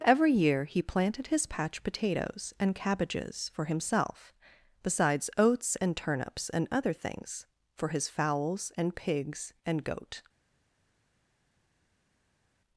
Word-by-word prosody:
Every 290 +6 +8
year 150 - +5
he 175 +4 0
planted 200 +9 0
his 315 -1 +3
patch 155 0 -5
potatoes 210 -1 -2
and 195 -1 +3
cabbages 195 -3 -2
for 160 - -3
himself, 160 +7 -1 0.5
besides 150 -6 +2
oats 235 +3 +5
and 180 -3 0
turnips 150 -5 -3
and 165 0 0
other 265 +2 +1
things - - -8 0.3
for 160 - -2
his 150 -2 0
fowls 150 +5 -1
and 170 +1 -1
pigs 150 -4 -3
and 160 -3 -1
goat. - - -7
175 Hz, 115 wpm, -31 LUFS, 155-210 Hz, 0.5 s, Every